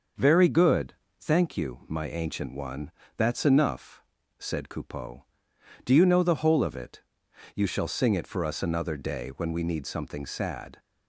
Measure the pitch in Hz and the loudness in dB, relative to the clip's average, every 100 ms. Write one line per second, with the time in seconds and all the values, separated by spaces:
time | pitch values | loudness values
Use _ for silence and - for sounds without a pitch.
0 | _ - 135 170 180 120 175 92 65 _ | _ 0 4 6 4 6 4 2 -2 _
1 | _ _ - 160 175 - 71 62 - 80 | _ _ 0 2 2 -2 -4 -6 -6 -4
2 | 76 82 82 - 67 67 67 67 73 _ | -4 -4 -4 -4 -8 -6 -8 -8 -10 _
3 | - - 113 - 147 135 123 64 - - | -20 -2 -2 2 4 4 4 -2 -12 -20
4 | _ _ _ _ - 76 71 - 67 73 | _ _ _ _ -6 -6 -6 -10 -8 -8
5 | 60 62 _ _ _ _ - - - 135 | -10 -12 _ _ _ _ -20 -14 4 6
6 | 180 180 175 156 160 160 87 64 60 - | 6 4 2 2 2 2 0 -4 -12 -14
7 | _ _ _ - - - 98 - 82 - | _ _ _ -20 -12 -2 -2 0 -4 0
8 | 123 95 - 95 80 - 85 82 82 76 | 0 0 -2 -4 -4 -2 -2 -2 -2 -4
9 | - 69 64 67 85 82 85 82 71 80 | -4 -6 -8 -6 -4 -2 -2 -2 -4 -8
10 | 76 73 69 - 95 64 52 - _ _ | -6 -8 -8 -6 -6 -6 -12 -18 _ _